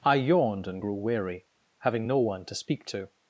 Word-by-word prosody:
I 140 0 +7
yawned 130 - +3
and 95 0 -7
grew 105 0 -3
weary, 100 -4 -2 0.3
having 120 -3 0
no 135 +3 +3
one 100 -7 +1
to - - -10
speak - - -3
to." 95 -1 -6
110 Hz, 200 wpm, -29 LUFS, 95-130 Hz, 0.3 s, I